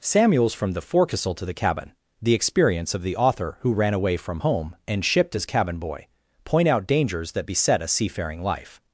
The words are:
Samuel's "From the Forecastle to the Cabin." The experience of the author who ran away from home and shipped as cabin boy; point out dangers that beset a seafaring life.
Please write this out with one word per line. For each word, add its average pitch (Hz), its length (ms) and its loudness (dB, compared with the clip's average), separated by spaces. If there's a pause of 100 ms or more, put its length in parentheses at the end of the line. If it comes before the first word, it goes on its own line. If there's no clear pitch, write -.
Samuel's 175 520 4
"From 98 160 -2
the 87 100 -4
Forecastle 170 540 0
to - 100 -8
the 90 80 -6
Cabin." 82 380 -2 (320)
The 117 100 4
experience 104 640 2
of 90 80 -6
the 92 140 -2
author 107 460 0
who 123 100 2
ran 104 200 2
away 95 220 0
from 85 240 -6
home 82 400 -2 (140)
and 101 160 -2
shipped 175 320 0
as 95 80 -4
cabin 90 340 -2
boy; 80 280 -8 (360)
point 170 240 2
out 113 180 2
dangers 95 460 0
that 85 160 -6
beset 98 340 0
a 82 60 -8
seafaring 85 560 -4
life. - 380 -6 (140)